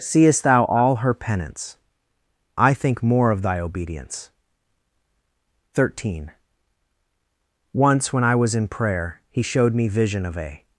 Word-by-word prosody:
Seest 160 -2 +4
thou 125 -4 +5
all 125 +3 +2
her 125 +1 0
penance? 100 -9 -7 0.8
I 125 +5 +5
think 130 -4 -3
more 120 0 +3
of 100 -3 -1
thy 90 -3 -2
obedience." 85 -5 -9 1.4
Thirteen. 80 -8 -3 1.4
Once, 140 0 +2
when 130 -2 0
I 120 0 +4
was 120 -1 +1
in 110 -2 -1
prayer, 90 -5 -5
He 120 - -3
showed 120 0 +1
me 115 -2 0
Vision 100 -3 -2
of 85 -1 -9
a,.'.,“. 75 -3 -11
115 Hz, 135 wpm, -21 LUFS, 90-125 Hz, 1.4 s, thou